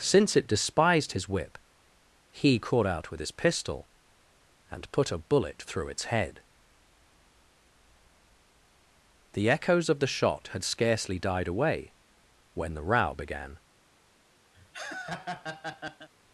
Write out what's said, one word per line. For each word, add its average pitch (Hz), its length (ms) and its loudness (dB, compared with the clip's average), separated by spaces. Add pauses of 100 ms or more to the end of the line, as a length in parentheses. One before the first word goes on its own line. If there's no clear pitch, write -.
Since 202 340 6
it - 120 4
despised 156 640 2
his 95 180 -6
whip, 95 300 -4 (720)
he 135 260 4
caught 110 300 2
out 85 240 -4
with 80 80 -10
his 78 120 -6
pistol - 560 -2 (840)
and - 200 -12
put - 200 2
a 87 80 -4
bullet 92 420 0
through 76 280 -6
its - 160 -8
head. 101 360 -2 (3000)
The 101 140 2
echoes 165 420 2
of 147 100 2
the 139 80 2
shot - 460 0
had 95 100 -6
scarcely 110 560 0
died 92 280 0
away 98 440 -2 (640)
when 80 180 -4
the 76 80 -8
row 92 340 2
began. 71 440 -10 (2750)